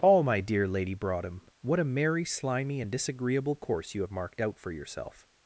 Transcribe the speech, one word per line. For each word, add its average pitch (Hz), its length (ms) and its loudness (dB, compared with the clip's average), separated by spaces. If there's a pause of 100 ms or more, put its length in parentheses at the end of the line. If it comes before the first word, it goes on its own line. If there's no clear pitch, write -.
Oh, 185 200 8
my 113 180 4
dear 101 260 2
Lady 95 280 0
Broadhem, 92 460 -4 (200)
what 151 180 0
a 175 40 2
merry 156 420 0
slimy 135 560 -2
and 110 100 -4
disagreeable 131 680 0
course - 380 -4
you 101 80 0
have 95 100 -2
marked 92 300 -6
out 107 180 -2
for 92 120 -8
yourself! - 560 -10 (180)